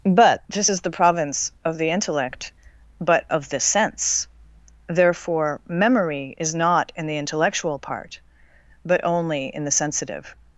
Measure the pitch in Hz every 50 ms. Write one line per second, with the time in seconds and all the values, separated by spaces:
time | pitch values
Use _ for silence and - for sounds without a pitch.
0 | _ 196 180 208 233 185 120 - - - - 202 202 - 196 180 - 180 165 -
1 | 175 175 170 170 151 143 135 - - - _ _ _ 165 160 160 160 160 165 196
2 | 208 - 156 147 127 127 - - - - _ _ _ - - - - - - -
3 | 175 175 170 - - - - 156 139 - - 131 - - - 202 220 160 - -
4 | - - - - - - _ - - - - - - - - _ _ - 170 175
5 | 180 175 170 - - - 165 160 156 151 147 - _ - 175 175 202 233 262 226
6 | 180 160 147 139 139 135 - - 160 156 160 165 165 170 175 160 - - - -
7 | 160 156 151 147 147 147 160 156 160 202 - - - 165 147 135 - - 131 104
8 | - - - - _ _ _ _ - _ _ - _ _ - _ _ 165 180 180
9 | - 170 170 175 170 165 156 139 135 131 - 151 147 143 - - 151 151 147 -
10 | - - 85 73 - - - - - - _